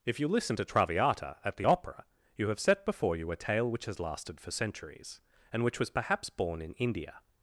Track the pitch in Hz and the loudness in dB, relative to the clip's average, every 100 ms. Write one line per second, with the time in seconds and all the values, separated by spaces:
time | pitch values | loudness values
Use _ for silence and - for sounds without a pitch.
0 | - 117 147 226 - 107 98 113 87 85 | -2 0 2 2 2 -2 4 4 4 4
1 | 139 - 71 71 104 - 107 175 - - | 4 2 -6 -6 -6 2 4 4 0 -14
2 | - _ _ - 107 107 - 196 - - | -20 _ _ -2 -2 2 4 4 0 0
3 | 98 82 82 - - 107 120 117 - 95 | 0 0 -2 -4 0 0 0 -2 -6 -4
4 | 82 73 - 78 - - 110 - 76 71 | -4 -6 -10 -12 -10 -4 -4 -4 -12 -14
5 | - - _ _ _ 117 120 - 117 - | -16 -18 _ _ _ 0 0 0 -2 -2
6 | - 196 - - 87 82 80 - 123 90 | 0 -2 -2 -2 -2 -2 -8 -2 -2 -2
7 | 76 - _ _ | -8 -14 _ _